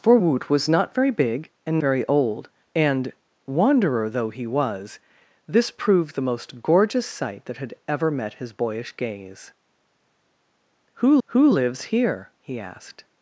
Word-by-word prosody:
For 235 +2 +8
Woot 165 - +2
was 145 +1 +2
not 165 - +2
very 265 +1 +3
big 140 - -1
and 160 0 0
very 135 -4 +1
old 140 -7 +1 0.3
and, 140 -5 +1 0.3
wanderer 155 - +2
though 115 -1 -3
he 120 +1 -8
was, 115 -6 -3 0.5
this 230 +3 +2
proved 175 -8 +1
the - - -3
most 125 -1 -5
gorgeous 210 - +3
sight 100 - -7
that 125 - -9
had 135 -2 -10
ever 155 +2 0
met 120 -7 -5
his 120 -3 -11
boyish 115 +2 -5
gaze. 100 -5 -9 1.4
"Who 275 +5 +5
who 275 +5 +6
lives 130 - +1
here?" 240 +2 -1
he - - -9
asked. - - -15
140 Hz, 150 wpm, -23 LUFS, 120-180 Hz, 1.4 s, For